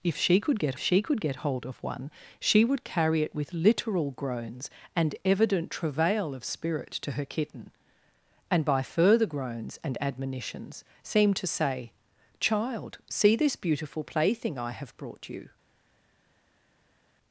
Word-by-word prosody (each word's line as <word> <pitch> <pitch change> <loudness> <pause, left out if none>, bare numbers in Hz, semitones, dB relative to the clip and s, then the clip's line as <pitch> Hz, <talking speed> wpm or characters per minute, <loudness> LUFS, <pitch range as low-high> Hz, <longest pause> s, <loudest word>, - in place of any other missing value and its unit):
If 170 -4 0
she 180 +4 +5
could 225 +2 0
get 140 -6 -1
she 185 +7 +3
could 275 0 -1
get 145 -4 -2
hold 130 -5 -3
of 130 0 -10
one, 140 +3 -6 0.3
she 215 +1 +6
would 270 +1 0
carry 160 -2 +1
it 155 - -2
with 150 +3 -5
literal 180 -3 +2
groans 125 -1 -6 0.3
and 160 -4 +1
evident 195 -2 +3
travail 160 +1 0
of 130 - -12
spirit 160 -2 -4
to 140 - -4
her 145 +1 -3
kitten, 150 +1 -6 0.8
and 165 -4 +2
by 135 -3 +2
further 205 - +5
groans 130 - -6
and 135 -6 -3
admonitions 135 -2 -5 0.2
seem 210 -1 +4
to 185 - -3
say: 130 -8 -1 0.5
"Child, 220 +1 -1
see 210 +1 +5
this 290 +2 +2
beautiful 155 -3 -3
plaything 160 - 0
I 120 0 -4
have 130 +1 -11
brought - - -11
you. - - -11
160 Hz, 150 wpm, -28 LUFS, 135-200 Hz, 0.8 s, she